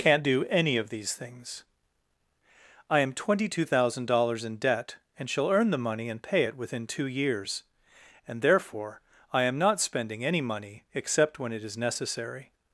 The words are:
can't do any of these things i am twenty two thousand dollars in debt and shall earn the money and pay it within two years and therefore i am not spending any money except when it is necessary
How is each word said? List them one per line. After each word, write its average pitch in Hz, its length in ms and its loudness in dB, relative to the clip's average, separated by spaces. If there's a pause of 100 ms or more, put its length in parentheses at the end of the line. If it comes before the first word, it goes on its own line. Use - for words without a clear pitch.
can't 151 220 6
do 135 260 2
any 165 280 2
of 110 120 -2
these 107 240 -6
things 123 500 -14 (1300)
i 151 100 6
am 135 140 2
twenty 208 340 0
two 170 180 -2
thousand 123 420 2
dollars 117 360 2
in 110 140 -8
debt 120 380 -2 (220)
and 131 120 -8
shall 143 200 -2
earn 202 220 2
the 156 60 0
money 117 320 -4
and 113 120 -8
pay 180 220 2
it 117 140 0
within 117 320 -8
two - 180 -4
years 127 580 -4 (680)
and 117 140 -6
therefore 113 580 2 (320)
i 131 100 4
am 127 140 0
not 190 220 4
spending 113 440 -4
any 165 160 2
money 107 440 -6 (100)
except 151 460 2
when 120 120 -4
it 107 120 -6
is 104 120 -8
necessary 120 760 -4 (220)